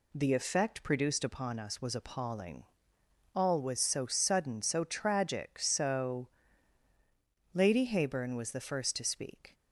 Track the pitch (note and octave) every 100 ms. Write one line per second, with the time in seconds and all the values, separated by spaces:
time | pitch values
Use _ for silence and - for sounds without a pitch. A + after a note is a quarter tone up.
0 | _ D3 C#3 C3 - F3+ A3 - - C#3+
1 | C#3+ - C3 - B2+ A2+ G#2 - B2+ A2
2 | - - A#2+ A2+ F2 C2 - _ _ _
3 | _ _ _ F#3+ F#3 E3 C3 B2 - C#3+
4 | B2+ - - F#3+ D3 A2 - E3 E3 -
5 | G#3+ G3+ F#3 A2+ - - - - C#3+ C3
6 | B2+ B2 B2+ _ _ _ _ _ _ _
7 | _ _ _ _ _ F3+ G3 A3+ B3 G#3
8 | C#3+ C3 B2 A#2+ A2+ C3 - C#3 B2 -
9 | A#2+ - - - - _ _